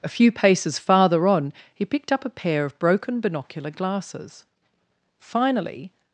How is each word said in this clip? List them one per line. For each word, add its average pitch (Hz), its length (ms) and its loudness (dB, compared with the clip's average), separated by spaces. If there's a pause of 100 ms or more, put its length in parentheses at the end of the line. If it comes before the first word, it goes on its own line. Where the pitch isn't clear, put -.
A 156 60 -6
few 233 220 4
paces 185 480 2
farther 185 480 4
on 151 260 0 (200)
he 202 120 -4
picked - 260 -4
up 269 140 -2
a 262 40 -6
pair 156 360 -4
of 139 140 -10
broken 202 400 0
binocular 156 520 -6
glasses. - 760 -8 (720)
Finally 226 720 -4 (220)